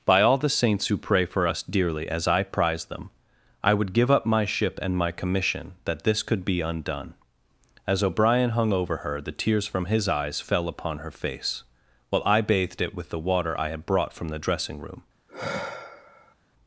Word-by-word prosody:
"By 95 +1 +7
all 135 +4 +6
the 150 +2 +1
saints 115 -8 +3
who 105 - +1
pray 95 -2 +2
for 90 0 0
us 85 0 0
dearly 85 -4 -1
as 80 +1 -2
I 90 +3 +4
prize 80 -4 0
them, - - -11 0.5
I 100 +1 +5
would 105 -2 0
give 120 +6 +4
up 140 -5 +5
my 110 -1 +3
ship - - -1
and 90 -1 -1
my 85 -1 +1
commission, 90 0 -1
that 80 -3 -4
this 110 0 +3
could 100 -6 -2
be 90 -3 +1
undone." 80 -1 -5 0.7
As 95 +1 +1
O'Brien 115 +6 +3
hung 115 -2 +2
over 90 -2 0
her, 75 0 -4
the 75 +1 -9
tears 105 +1 +1
from 95 -4 -3
his 105 0 +1
eyes 75 -4 0
fell 85 -1 -1
upon 80 -3 -6
her 80 0 -9
face, - - -4 0.4
while - - +1
I 105 +1 +5
bathed 100 -4 +1
it - - -1
with - - -9
the 80 - -4
water 85 -2 0
I 80 -1 -1
had 80 +1 -9
brought 95 -1 +1
from 80 - -7
the 75 - -5
dressing 75 - -2
room. - - -13
95 Hz, 200 wpm, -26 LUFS, 80-105 Hz, 0.7 s, By